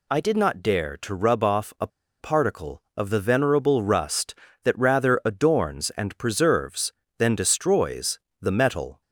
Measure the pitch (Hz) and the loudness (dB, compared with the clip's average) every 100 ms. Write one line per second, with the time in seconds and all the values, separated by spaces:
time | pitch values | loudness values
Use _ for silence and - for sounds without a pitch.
0 | _ 143 202 214 196 92 104 92 76 73 | _ -2 0 2 0 0 0 0 0 -8
1 | - 95 107 117 107 104 - - 104 _ | -10 0 2 2 2 0 -2 -8 -8 _
2 | _ _ - 156 120 - 78 67 _ - | _ _ -2 0 0 -2 -12 -12 _ -8
3 | 101 107 98 127 143 147 139 135 101 95 | -2 -2 2 0 2 2 2 2 2 0
4 | 73 - - - - _ 127 107 127 135 | 0 -6 -8 -14 -20 _ -2 2 2 2
5 | 127 123 113 98 151 151 78 69 - - | 2 0 -2 0 2 2 -2 -4 -8 -6
6 | 101 - 117 104 165 98 69 - - _ | -8 -4 -4 0 2 2 -2 -8 -8 _
7 | _ _ 117 110 92 - 170 190 80 64 | _ _ 0 2 0 0 0 0 0 -4
8 | - - _ _ 98 98 131 87 65 65 | -8 -8 _ _ -2 2 0 0 -10 -12
9 | _ | _